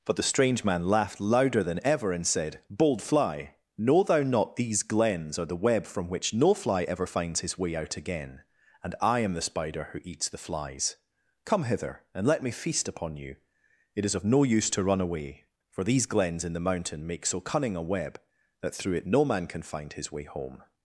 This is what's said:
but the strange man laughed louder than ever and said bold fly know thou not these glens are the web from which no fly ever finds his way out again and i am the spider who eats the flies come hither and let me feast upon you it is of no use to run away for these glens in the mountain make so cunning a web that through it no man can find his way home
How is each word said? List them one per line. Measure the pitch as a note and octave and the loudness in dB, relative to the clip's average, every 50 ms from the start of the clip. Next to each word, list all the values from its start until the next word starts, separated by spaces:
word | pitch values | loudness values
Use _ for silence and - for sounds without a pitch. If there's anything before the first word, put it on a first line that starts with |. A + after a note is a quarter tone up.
| _ | _
but | - - | 0 0
the | - - | 0 0
strange | - - - C3+ B2+ B2+ A2 - | 0 4 4 4 4 4 2 2
man | G2+ F2+ F2 F2 | 2 2 2 2
laughed | F#2 G#2 A2 G#2 F#2 - - | 4 4 4 2 0 -4 -4
louder | G2+ G#2 A#2 B2 C3+ C3+ A#2+ A2 F2+ | 0 2 4 4 4 4 2 2 0
than | E2 E2+ F2 - | 0 -2 0 2
ever | C3+ D#3 C#3+ A2 G2 | 0 0 2 0 -2
and | F2 F2 E2+ | -2 -2 -2
said | - - F2+ D#2+ D#2 D2 - _ _ | -2 0 0 -2 -4 -6 -12 _ _
bold | G2+ G2+ D#3+ D3+ C3 G2 | 2 4 4 4 4 0
fly | - - D3+ D3 C3 F#2+ D2+ D2 D2 D2 _ _ _ _ _ | 0 0 2 2 2 2 -2 -6 -10 -12 _ _ _ _ _
know | - G#2+ B2 D3+ F3+ G3+ | 0 2 6 6 6 6
thou | - F3 D3+ C#3 | 6 4 4 4
not | C3+ B2+ A2 F#2 - - | 4 4 4 2 2 0
these | - B2 A#2 G#2+ G2 | -2 -2 0 0 -2
glens | - - A2 G#2+ A2+ A2+ G2 E2+ D#2+ D2+ D2+ | -2 2 2 4 4 4 2 0 -4 -6 -4
are | F2+ E2+ | -4 -4
the | D#2+ F2 E2+ F#2+ | -4 -4 0 2
web | A#2+ A#2 G#2 E2+ | 2 2 2 0
from | - - G2+ F2 F2 | -4 -6 -6 -4 -4
which | F#2 F2 - - - | -4 -2 -2 -2 2
no | A2+ C#3+ F#3 G#3 | 4 4 4 4
fly | - - A#2+ G2 F2+ F2 | 2 2 0 2 2 2
ever | D2 F2+ - F2+ | 0 0 -2 -2
finds | - - F#2 E2+ E2+ E2 - | -2 -2 -2 -2 -2 -4 -4
his | - E2+ - - | -4 -4 -4 -2
way | F#2 E2+ E2 | -2 -2 -2
out | D#2+ D#2 - - | -4 -4 -6 -8
again | F2+ D2+ - F2+ D#2+ C#2+ C2 C2 C2+ _ _ _ _ _ _ _ _ | -8 -6 -6 -6 -6 -6 -8 -12 -18 _ _ _ _ _ _ _ _
and | - F2+ - - | -8 -8 -4 0
i | G2 G#2+ A#2+ B2 | 2 2 2 2
am | A2+ G2 F2+ | 2 0 -2
the | E2 | -2
spider | - - _ F2 D#2+ D#2 D#2 D#2+ D2 - | -4 -4 _ -2 -4 -2 -4 -6 -8 -8
who | - E2+ - | -10 -10 -10
eats | F#2 E2 - - - | -10 -8 -8 -8 -8
the | - | -8
flies | - - - F2 D#2 D2 C#2 C2+ C2+ - - - _ _ _ _ _ _ _ _ _ _ | -12 -8 -6 -6 -4 -6 -6 -6 -4 -6 -6 -6 _ _ _ _ _ _ _ _ _ _
come | - A3 G3+ C#3+ | 0 0 0 2
hither | A#2 A2 F2+ - C2+ C2+ - _ _ _ | 0 0 -2 -2 -8 -8 -12 _ _ _
and | F2+ G2+ | 0 2
let | C3+ D#3+ - B2+ | 2 2 2 0
me | B2 | -6
feast | A2 - - E3+ D3+ - - | -8 -6 -6 -4 -4 -2 -4
upon | G2 - - F2+ E2 D2+ | -4 -6 -6 -8 -8 -8
you | C#2+ C#2 C2+ C2+ _ _ _ _ _ _ _ _ _ _ _ _ | -10 -12 -14 -14 _ _ _ _ _ _ _ _ _ _ _ _
it | G#2 G2+ | -2 -2
is | G2+ F#2+ | 0 0
of | F#2 F2 | 0 2
no | G#2 B2 C#3+ C#3+ | 4 6 6 6
use | B2+ A2+ A2 G#2+ - | 6 4 2 2 2
to | - G#2 F#2 | 0 0 2
run | F#2+ G2 F#2+ | 2 2 2
away | F#2 F2 F2 D#2 D2 C#2 C#2+ - _ _ _ _ _ _ | 2 -2 -2 -4 -6 -10 -12 -16 _ _ _ _ _ _
for | _ - F#2+ | _ -4 0
these | G2+ B2+ C3+ G#2+ | 2 2 2 2
glens | - G#2+ G#2+ F#2 F2 E2+ E2 E2 | 2 2 2 2 2 0 -4 -4
in | F2 E2 | -4 -4
the | E2+ | -2
mountain | E2+ F#2+ F#2 F2+ F2 - - D2 D#2 | 0 0 0 0 -4 -6 -8 -8 -6
make | E2 E2+ D#2+ - | -8 -8 -4 -4
so | - - F2+ | -4 -4 -4
cunning | - - - D#3 C#3+ A#2 F#2+ | -4 -2 -2 0 0 0 -2
a | E2+ | -4
web | E2 E2 G2 F#2+ D#2+ C#2 - - _ _ _ _ _ _ _ _ | -2 -2 -2 -2 -2 -6 -8 -14 _ _ _ _ _ _ _ _
that | - F2 - | -8 -8 -6
through | - - G2+ F2 | -4 -2 -2 -2
it | E2 - | -2 0
no | F2 G#2 C#3 D3+ | 2 4 4 4
man | C#3 A2+ F#2 F2 | 4 2 -2 -2
can | D#2+ - E2+ | -4 -8 -10
find | E2 - - D#2 D2 D2 - | -10 -8 -8 -8 -8 -10 -10
his | - C#2+ - | -10 -10 -8
way | D2 D2 C#2+ | -8 -10 -10
home | - - - C2+ C2 C2 B1+ - _ _ _ | -8 -8 -8 -8 -8 -12 -16 -20 _ _ _